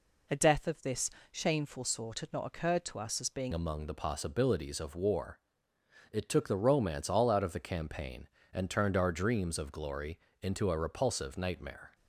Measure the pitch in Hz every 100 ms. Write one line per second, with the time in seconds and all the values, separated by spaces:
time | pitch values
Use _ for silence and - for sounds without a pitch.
0 | _ _ _ 147 160 147 - 156 135 127
1 | - - - - 180 156 147 - 123 -
2 | 113 - 160 139 117 - 170 175 - 107
3 | 113 - - - 131 85 82 76 78 80
4 | 78 71 78 73 131 90 71 - 76 87
5 | 101 87 64 - _ _ _ _ _ -
6 | - 107 - 156 - 101 117 143 95 73
7 | - 95 120 101 92 87 - 87 78 -
8 | 69 60 - _ _ - 92 - 101 95
9 | 90 82 101 117 87 82 73 78 73 69
10 | 73 - _ _ 95 95 101 80 80 -
11 | 127 - 67 80 92 80 69 - - _